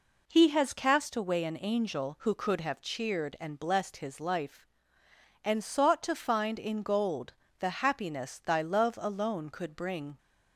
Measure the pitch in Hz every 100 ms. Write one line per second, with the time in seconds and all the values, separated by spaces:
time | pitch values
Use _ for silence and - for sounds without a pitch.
0 | _ _ _ 330 330 294 269 - 262 294
1 | - 233 185 175 160 160 202 233 220 151
2 | 135 151 226 202 220 180 160 139 - -
3 | 220 185 147 - 165 147 160 190 180 -
4 | 143 - 160 180 139 - _ _ _ _
5 | _ - _ _ 208 220 - - 285 311
6 | - 311 - 220 214 220 214 214 202 208
7 | 202 143 131 _ _ _ 185 170 262 269
8 | 185 143 123 - - 160 160 202 233 226
9 | 208 196 220 190 151 - 170 156 180 180
10 | 143 147 _ _ _